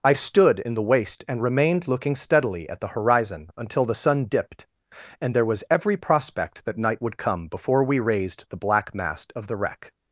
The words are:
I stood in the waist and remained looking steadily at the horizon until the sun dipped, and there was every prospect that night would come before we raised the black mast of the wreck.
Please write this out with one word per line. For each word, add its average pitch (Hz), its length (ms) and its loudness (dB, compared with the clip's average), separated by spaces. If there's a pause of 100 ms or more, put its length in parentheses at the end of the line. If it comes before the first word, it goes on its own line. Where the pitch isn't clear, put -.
I 143 100 4
stood 143 460 4
in 117 140 -4
the 110 80 0
waist 110 460 0
and 120 160 -2
remained 156 440 2
looking 143 280 0
steadily 117 540 0
at - 120 -10
the 101 60 -6
horizon 107 680 0
until - 300 -2
the 113 80 -2
sun 143 320 0
dipped, - 420 -4 (540)
and 123 160 -2
there 117 80 4
was 110 260 0
every 180 280 2
prospect - 680 -2
that 98 120 -6
night 110 240 -2
would 113 160 -4
come 87 300 -4
before 131 360 0
we 135 160 0
raised 104 500 -2
the 92 80 -12
black 104 360 0
mast 87 420 -8
of 107 120 -8
the 113 80 -6
wreck. - 360 -8 (200)